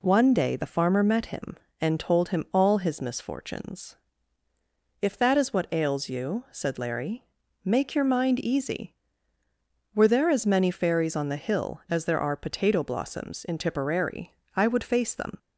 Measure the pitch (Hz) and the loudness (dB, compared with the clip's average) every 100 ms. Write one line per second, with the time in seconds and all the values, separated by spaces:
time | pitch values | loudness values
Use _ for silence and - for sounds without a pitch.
0 | 185 202 262 233 127 127 - - 170 196 | 4 6 6 4 2 -2 -4 0 2 4
1 | 208 226 - - - - _ _ 160 160 | 4 2 -2 -10 -10 -14 _ _ -2 -2
2 | - 175 175 170 - 190 196 208 175 - | 2 2 2 -2 0 2 4 4 0 -2
3 | 127 - - 65 - - - - - - | -6 -6 -10 -10 -10 -10 -10 -12 -16 -20
4 | _ _ _ _ _ _ _ _ _ _ | _ _ _ _ _ _ _ _ _ _
5 | 202 - 247 285 269 196 - 160 151 139 | -6 2 2 4 2 -2 -2 0 0 -2
6 | - 127 131 214 - - 147 127 120 117 | -4 -6 -4 -6 -8 -6 -4 -4 -4 -4
7 | 147 233 _ _ _ _ 185 240 277 294 | -6 -8 _ _ _ _ 0 0 2 0
8 | 269 247 262 254 - 269 - - - _ | 0 2 2 0 0 -2 -2 -8 -10 _
9 | _ _ _ _ _ _ _ _ _ 214 | _ _ _ _ _ _ _ _ _ 4
10 | 214 240 330 269 208 190 185 - 170 165 | 4 6 4 2 2 2 2 0 0 2
11 | 160 156 143 143 - 196 - - - 170 | 0 -2 -4 -4 -2 -2 -2 -10 -6 -4
12 | 156 160 147 143 156 - 196 202 - 123 | -2 -2 -2 -4 -6 -2 0 0 -2 -6
13 | - - - - - 165 170 151 139 175 | -6 -10 -10 -10 -8 -4 -4 -2 -2 -2
14 | 160 - - _ _ - 226 240 - 247 | -2 -6 -14 _ _ 0 0 0 0 -2
15 | 233 - - - _ | -2 -6 -10 -10 _